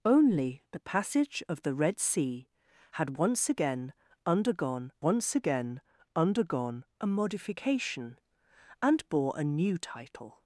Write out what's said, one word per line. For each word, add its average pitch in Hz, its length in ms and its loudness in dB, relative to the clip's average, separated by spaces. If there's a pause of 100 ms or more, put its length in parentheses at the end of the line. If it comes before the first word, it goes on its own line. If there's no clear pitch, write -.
Only 208 680 6
the 170 80 -10
"Passage - 680 -2
of 156 140 -4
the 139 140 -2
Red 151 240 0
Sea" 127 480 -2 (460)
had 143 240 -4
once 220 320 0
again 135 440 -2 (320)
undergone 156 760 0
once 208 340 0
again 127 460 -2 (340)
undergone 160 720 0 (160)
a 208 60 -2
modification 202 1080 -4 (640)
and 302 280 2
bore 139 260 0
a 151 80 -2
new 165 340 0
title. - 680 -14